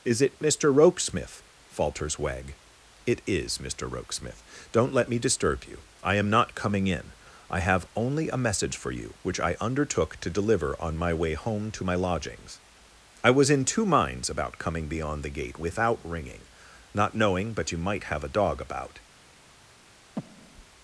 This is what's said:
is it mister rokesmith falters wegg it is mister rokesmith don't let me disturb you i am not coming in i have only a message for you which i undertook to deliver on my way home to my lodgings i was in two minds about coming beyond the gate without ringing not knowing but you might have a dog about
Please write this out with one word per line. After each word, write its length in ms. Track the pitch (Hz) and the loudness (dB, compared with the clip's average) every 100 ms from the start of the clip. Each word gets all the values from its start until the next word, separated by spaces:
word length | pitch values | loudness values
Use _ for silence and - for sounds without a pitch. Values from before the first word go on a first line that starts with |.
is 180 | 123 117 | 0 2
it 200 | 139 - | 2 2
mister 320 | 151 - 151 | -2 2 4
rokesmith 680 | 135 170 175 - 87 - - - - - | 8 8 6 -4 -4 -8 -16 -20 -20 -12
falters 500 | - 78 - 76 - | -2 -2 0 -6 -2
wegg 400 | 73 65 67 - - - - - | -4 -4 -10 -16 -20 -20 -20 -8
it 160 | - 117 - | -2 -2 0
is 320 | 90 58 - | -2 -2 -6
mister 280 | 67 - 64 | -6 -8 -6
rokesmith 540 | 64 - - 62 - - - - | -8 -8 -10 -10 -14 -20 -20 0
don't 240 | 113 131 | 2 4
let 140 | 131 - | 2 2
me 100 | 120 | 0
disturb 460 | 131 - 85 67 | 0 2 2 0
you 180 | - - - - | -6 -18 -20 -6
i 140 | 87 | 0
am 120 | 101 101 | 2 4
not 280 | 110 - | 4 2
coming 320 | - 107 101 95 | -2 -2 0 0
in 260 | 85 - - - - - | -2 -6 -18 -20 -20 -6
i 80 | 87 | -2
have 280 | 87 92 - | 2 0 0
only 320 | - 120 147 160 | -4 -2 0 -2
a 100 | 127 | 0
message 380 | 120 95 76 | 0 0 -2
for 160 | - 65 | -4 -6
you 260 | 62 53 - | -6 -8 -6
which 180 | 92 87 | -4 0
i 180 | 85 - | -2 0
undertook 580 | 110 131 143 - 80 - | -2 0 0 0 0 -2
to 100 | 95 | -4
deliver 480 | 85 104 101 73 71 | 0 2 2 2 -2
on 160 | 80 80 | -4 -2
my 160 | 87 | 0
way 220 | 82 82 | 0 0
home 340 | 78 117 104 110 | -2 -4 -4 -6
to 100 | - | -6
my 100 | 92 | -2
lodgings 680 | 90 92 82 - 57 - - - - - - - - | 0 0 -2 -6 -12 -18 -20 -20 -20 -20 -20 -20 2
i 60 | 117 | 4
was 220 | 131 135 | 6 6
in 120 | 143 | 4
two 220 | 131 - | 2 2
minds 420 | 214 143 73 64 64 | 4 4 4 -2 -6
about 300 | - 67 - | -4 -4 -4
coming 300 | 87 82 78 | -4 -4 -4
beyond 360 | 80 78 76 | -4 -4 -4
the 60 | 73 | -6
gate 320 | 71 62 65 | -6 -8 -6
without 400 | 82 - 117 117 87 | -6 0 0 0 -4
ringing 380 | 82 65 - - - - - - | -8 -8 -16 -20 -20 -20 -20 -8
not 220 | 104 104 | -2 0
knowing 400 | 110 107 90 110 | 2 2 2 -2
but 160 | 104 82 | -4 -4
you 80 | 82 | -4
might 240 | 92 101 | -4 -4
have 200 | - 76 | -4 -6
a 120 | 73 | -2
dog 260 | 107 95 71 | 0 0 0
about 400 | 65 67 64 - - - - - - - - - - - - - - - - - - - | -8 -10 -10 -18 -20 -20 -20 -20 -20 -20 -20 -20 -20 -20 -12 -12 -12 -20 -20 -20 -20 -20